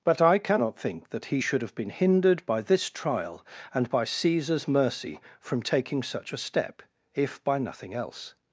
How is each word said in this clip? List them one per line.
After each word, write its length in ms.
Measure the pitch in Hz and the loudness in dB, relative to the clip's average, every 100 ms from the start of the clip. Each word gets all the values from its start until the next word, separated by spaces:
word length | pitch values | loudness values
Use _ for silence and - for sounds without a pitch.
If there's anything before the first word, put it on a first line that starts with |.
But 180 | - 156 | 2 4
I 180 | 165 202 | 6 4
cannot 400 | 202 208 113 - | 2 2 2 -2
think 300 | 120 - - | -6 -6 -8
that 160 | 113 | -10
he 160 | - 143 | -4 -2
should 220 | - 190 | 0 -2
have 140 | 117 | -2
been 140 | - 107 | -6 -8
hindered 560 | - 185 185 185 175 | 2 4 6 4 2
by 160 | - 110 | 0 -2
this 280 | 107 185 - | 2 0 0
trial 560 | - 160 113 85 82 - - - | -6 -2 -2 -4 -10 -16 -20 -6
and 160 | 131 123 | -2 0
by 160 | 131 | 0
Caesar's 600 | - - 170 165 147 160 - | 0 0 2 2 0 -2 2
mercy 520 | 139 127 - - 151 - - | 2 2 0 -10 -12 -18 -20
from 200 | - 127 | -4 -4
taking 420 | - 143 127 139 | 0 0 0 -6
such 280 | - - - | -4 -8 -8
a 60 | 135 | -10
step, 440 | - 165 - - - _ _ | -4 -4 -4 -12 -20 _ _
if 300 | - 139 - | -4 -4 -2
by 160 | - 139 | -2 0
nothing 340 | 110 - 92 | -2 -8 -10
else. 420 | 113 101 - - _ _ | -8 -8 -12 -18 _ _